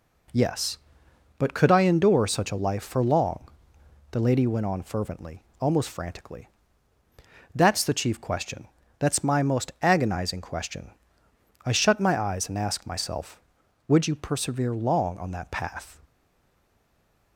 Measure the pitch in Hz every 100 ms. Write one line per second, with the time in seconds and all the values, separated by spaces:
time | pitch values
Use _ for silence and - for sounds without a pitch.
0 | _ _ _ 120 120 - - - _ _
1 | _ _ _ _ 139 - 156 185 190 170
2 | 196 160 101 - 101 98 98 101 - 131
3 | 120 156 98 - - - _ _ - -
4 | _ 120 117 131 120 110 104 95 - 110
5 | 104 - 80 82 _ _ 139 160 123 -
6 | 87 - - - - _ _ _ _ _
7 | _ - _ - _ 131 180 208 - 143
8 | 127 110 - 90 - - - _ _ _
9 | 143 - 143 143 139 127 - _ 165 180
10 | 117 87 92 90 - 82 - - - _
11 | _ _ _ _ _ _ - 120 - 208
12 | 196 135 104 92 - 98 104 - - 85
13 | - - - - _ _ _ _ - 151
14 | 160 147 - 143 - 127 123 113 117 160
15 | 92 90 92 90 85 - 85 - - -
16 | _ _ _ _ _ _ _ _ _ _
17 | _ _ _